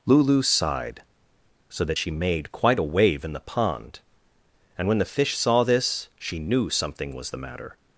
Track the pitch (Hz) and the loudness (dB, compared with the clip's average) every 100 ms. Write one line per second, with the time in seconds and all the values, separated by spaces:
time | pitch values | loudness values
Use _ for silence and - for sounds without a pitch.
0 | - 143 139 139 131 - 78 65 60 57 | 6 6 6 2 2 0 0 -2 -6 -12
1 | _ _ _ _ _ _ _ - 78 78 | _ _ _ _ _ _ _ -4 -2 -2
2 | 90 78 90 82 73 - 117 123 78 85 | -4 -2 -2 -2 -4 0 2 2 0 4
3 | 107 73 80 73 - - 107 64 57 - | 4 2 -6 -10 -6 -2 0 -2 -10 -20
4 | _ _ _ _ _ _ _ - 92 110 | _ _ _ _ _ _ _ -4 0 2
5 | 95 - 143 - 123 117 120 123 - - | 0 0 -2 0 2 4 4 2 0 -6
6 | - _ - 85 78 127 98 - 76 - | -10 _ -8 -6 -2 0 0 -2 -4 -8
7 | 71 65 64 65 65 62 - - _ | -8 -8 -10 -10 -10 -12 -14 -16 _